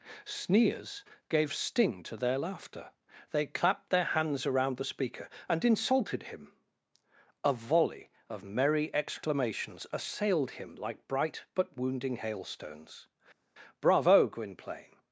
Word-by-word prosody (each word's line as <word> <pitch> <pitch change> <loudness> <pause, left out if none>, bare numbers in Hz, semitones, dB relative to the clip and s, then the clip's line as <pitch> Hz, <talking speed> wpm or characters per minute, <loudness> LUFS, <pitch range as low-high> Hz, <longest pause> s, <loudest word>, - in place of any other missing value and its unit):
Sneers 405 - +1 0.3
gave 155 -2 +2
sting 195 - +1
to 115 - -9
their 125 +3 +1
laughter. 175 +6 -7 0.4
They 150 0 +1
clapped 175 - 0
their 180 -1 +4
hands 155 -5 0
around 130 0 +1
the 135 - -4
speaker, 130 -3 -5 0.2
and 165 -1 0
insulted 245 +3 +2
him. - - -13 0.9
A 145 - +4
volley 140 +8 +1 0.2
of - - -9
merry 145 +9 +1
exclamations 145 -5 -2
assailed 180 -11 0
him - - -11
like - - -8
bright 135 +4 -2
but 185 -6 -1
wounding 130 0 -2
hailstones. 95 -7 -9 0.7
"Bravo, - - +7
Gwynplaine!" 105 -6 -10
145 Hz, 120 wpm, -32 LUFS, 125-175 Hz, 0.9 s, Bravo